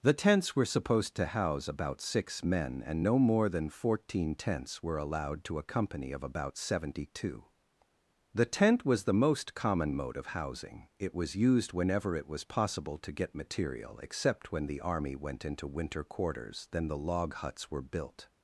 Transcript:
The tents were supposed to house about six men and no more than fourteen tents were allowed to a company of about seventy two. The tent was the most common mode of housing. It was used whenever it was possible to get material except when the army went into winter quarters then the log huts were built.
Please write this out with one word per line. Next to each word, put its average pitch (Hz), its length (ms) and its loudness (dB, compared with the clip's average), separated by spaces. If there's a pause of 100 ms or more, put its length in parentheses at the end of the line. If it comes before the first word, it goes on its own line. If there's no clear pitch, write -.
The 143 100 8
tents 196 420 4
were 131 100 4
supposed - 500 2
to 87 120 2
house 82 400 0
about 73 340 -4
six - 420 -2
men 73 400 0
and 80 220 0
no 113 140 6
more 110 320 6
than 82 180 0
fourteen 92 680 0
tents - 480 -4
were 82 140 -2
allowed 76 500 -4
to 80 120 -4
a 73 60 -6
company 69 500 -4
of 67 100 -6
about 69 320 -6
seventy 76 520 -4
two. 64 360 -8 (920)
The 117 120 4
tent 226 400 4
was 123 180 4
the 101 160 4
most 147 340 2
common 82 400 2
mode 64 220 -4
of 69 120 -8
housing. - 600 -8 (120)
It 95 140 -4
was 85 220 -2
used 117 380 4
whenever 92 420 2
it 73 120 -4
was 76 180 -6
possible 78 500 -2
to - 160 -10
get 85 240 -4
material 65 640 -6
except - 540 -4
when 76 140 -2
the 71 120 -4
army 76 360 -2
went 71 280 -8
into 73 240 -6
winter 78 380 -4
quarters 62 680 -6
then 82 160 0
the 76 100 -2
log 85 360 0
huts - 360 -8
were 71 120 -4
built. 67 480 -8 (140)